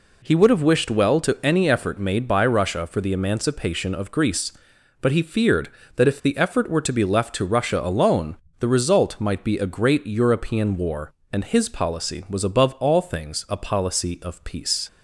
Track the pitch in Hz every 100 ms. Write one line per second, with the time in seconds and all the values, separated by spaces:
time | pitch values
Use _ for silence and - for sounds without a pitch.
0 | _ _ - 160 202 208 147 160 - 107
1 | 101 156 156 - 139 180 175 120 92 82
2 | 98 104 123 98 120 113 95 85 82 107
3 | 98 92 95 110 - 139 95 82 92 92
4 | 98 - 143 - - - _ _ _ _
5 | 139 156 165 220 226 90 - - - -
6 | 131 - 143 - 180 247 - 160 147 120
7 | 95 107 120 - 90 117 - 95 78 98
8 | 202 131 78 78 _ _ 120 127 127 196
9 | 104 - 104 95 113 104 98 90 120 147
10 | 107 107 120 113 - 110 104 92 87 76
11 | 76 _ _ 98 - 233 220 - 85 82
12 | - 73 92 98 98 110 131 - 135 170
13 | 175 82 76 76 - 101 - 101 92 -
14 | 90 85 87 - - - - - - _